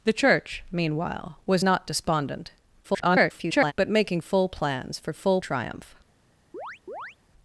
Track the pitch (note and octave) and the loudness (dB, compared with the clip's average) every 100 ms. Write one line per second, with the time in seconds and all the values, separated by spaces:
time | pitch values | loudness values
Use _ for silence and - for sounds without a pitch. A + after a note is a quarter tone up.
0 | - G#3+ C4+ E3+ - - - F3 E3 D3+ | 0 2 4 4 0 -14 -8 -2 -2 -2
1 | E3+ - - D3+ - F#3 F#3+ F#3 - D3+ | -4 -6 -10 -10 0 2 4 2 -2 -4
2 | - D#3 C3+ C#3 E3+ _ _ _ - G3 | 0 0 -2 -8 -12 _ _ _ -4 0
3 | F3 F#3 E3 - E3+ C#4+ D3+ C#3+ F#3+ G#3+ | 4 4 4 0 0 2 2 2 2 2
4 | G3+ F3 - G3 F#3 - D3 C3 - - | 2 -2 0 0 0 0 -2 -2 -6 -10
5 | - D#3 G3 F#3 - C3 A2+ - - - | -10 -4 0 0 0 -4 -4 -10 -16 -20
6 | _ _ _ _ _ A4 F#5+ - - D#5 | _ _ _ _ _ -16 -14 -16 -14 -14
7 | - _ _ _ | -14 _ _ _